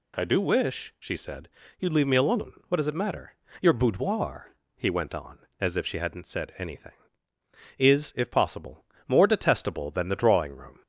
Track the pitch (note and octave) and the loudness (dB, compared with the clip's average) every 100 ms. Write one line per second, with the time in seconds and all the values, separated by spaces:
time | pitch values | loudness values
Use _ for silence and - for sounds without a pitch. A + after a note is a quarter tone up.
0 | _ - F2+ D3+ G3+ B3+ D#3+ - - _ | _ -6 0 0 2 2 0 -4 -14 _
1 | - F2+ - C#2 - _ - _ F3+ D#3 | -8 -6 -6 -10 -14 _ -20 _ 0 2
2 | C#3 C3 C#3+ A3+ - - _ E3+ D3 D3+ | 4 2 2 0 -4 -16 _ -2 -2 -2
3 | G#3 - - _ _ - F3 B2 A#2+ F#2+ | -4 -6 -14 _ _ 2 2 4 2 2
4 | D3 A3 D#2 - - _ _ _ A2 F2 | -4 -2 -4 -6 -18 _ _ _ -2 -2
5 | D#2 D#2 C2+ C#2+ _ _ F#2+ F2 - E2+ | -2 -6 -10 -20 _ _ -2 -2 -4 -4
6 | E2+ F2+ - - D#2 - F2 C#2+ - _ | -6 -6 -8 -8 -8 -8 -10 -10 -18 _
7 | _ _ _ _ _ _ - - C3+ C#3+ | _ _ _ _ _ _ -20 2 4 4
8 | D3 - A#2+ C3 G#2 - D#2+ - _ _ | 0 -4 0 2 0 -2 -12 -16 _ _
9 | - C3 G3 G#3+ - B2+ - D#2+ D2 E2+ | 0 4 4 4 2 0 -2 -6 -4 -4
10 | F2+ F#2+ A#2 F#2+ D2+ C2+ C2 - | -2 2 4 4 2 -10 -18 -20